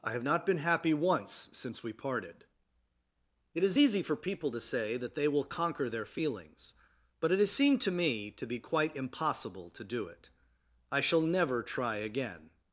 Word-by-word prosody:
I 110 - -4
have 120 -1 -4
not 170 +5 +1
been 190 -2 +2
happy 165 0 +2
once 175 +3 0
since 125 -3 -7
we 115 -2 -7
parted. 130 -2 -7 1.1
It 170 - -2
is 195 +4 +4
easy 270 -10 +5
for 155 -2 -2
people 170 -5 -4
to 120 - -6
say 110 +1 0
that 125 -1 -7
they 150 -1 +1
will 145 -2 +1
conquer 160 -5 -3
their 115 -1 -5
feelings, 105 - -7 0.5
but 160 - +1
it 190 - +4
has 205 -1 +8
seemed 275 +3 +8
to 195 - +2
me 135 - -1
to - - -9
be 120 +1 -5
quite 155 +3 -1
impossible 130 - -4
to - - -13
do - - -5
it. - - -19 0.6
I 140 - +2
shall 160 +4 +5
never 160 -8 +1
try 120 -4 -3
again. 105 - -6
145 Hz, 190 wpm, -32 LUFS, 120-170 Hz, 1.1 s, has